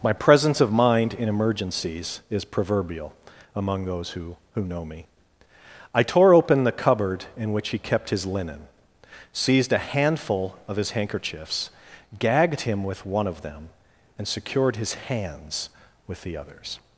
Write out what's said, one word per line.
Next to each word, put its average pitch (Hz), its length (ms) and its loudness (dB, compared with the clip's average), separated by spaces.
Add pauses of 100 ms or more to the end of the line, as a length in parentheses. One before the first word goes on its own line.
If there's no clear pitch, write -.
My 110 100 2
presence 147 460 6
of 117 120 4
mind 113 420 4
in 113 160 -2
emergencies 101 920 -2 (100)
is 101 120 -2
proverbial 87 680 -2 (420)
among 98 300 -2
those 90 260 -6
who 85 240 -10 (200)
who 107 80 -2
know 87 200 -6
me. 80 220 -14 (880)
I 120 80 4
tore 180 320 6
open 156 300 6
the 120 80 4
cupboard 104 540 0 (120)
in 110 140 -4
which 104 200 -2
he 110 80 -4
kept - 320 -2
his 95 140 -2
linen, 90 360 -6 (720)
seized 131 400 2
a 104 60 2
handful 135 760 -2 (120)
of 101 80 -4
his 104 140 -2
handkerchiefs, 101 800 -6 (480)
gagged 143 420 2
him 101 220 -2
with 98 220 -8
one 101 220 -2
of 82 160 -6
them, 76 260 -12 (480)
and 101 100 -8
secured 127 500 -2
his 110 180 -6
hands 80 760 -8 (380)
with - 160 -12
the 85 140 -8
others. - 420 -14 (180)